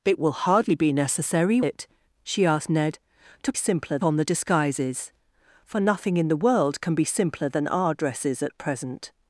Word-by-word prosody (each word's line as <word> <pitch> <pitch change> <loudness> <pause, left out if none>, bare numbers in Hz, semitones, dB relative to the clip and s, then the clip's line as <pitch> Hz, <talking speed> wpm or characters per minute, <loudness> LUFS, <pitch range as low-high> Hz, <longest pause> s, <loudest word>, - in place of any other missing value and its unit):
"It 195 -2 +3
will 155 +1 +1
hardly 185 - +3
be 155 -1 +2
necessary, 165 - +2
it," 445 - -3 0.4
she 200 - +1
asked 155 0 +1
Ned, 155 -1 0 0.4
"to 275 - -1
simpler 160 -8 -1
on 160 -2 +2
the 155 - +2
disguises, 145 -7 -1 0.5
for 215 - -4
nothing 195 -2 +1
in 165 -2 +2
the 160 - +2
world 180 - +2
can 170 -3 -2
be 160 0 +2
simpler 155 -5 -1
than 150 0 -2
our 175 -3 +1
dresses 140 -3 -3
at 145 - -5
present?" 130 -2 -7
160 Hz, 175 wpm, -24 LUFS, 145-185 Hz, 0.5 s, It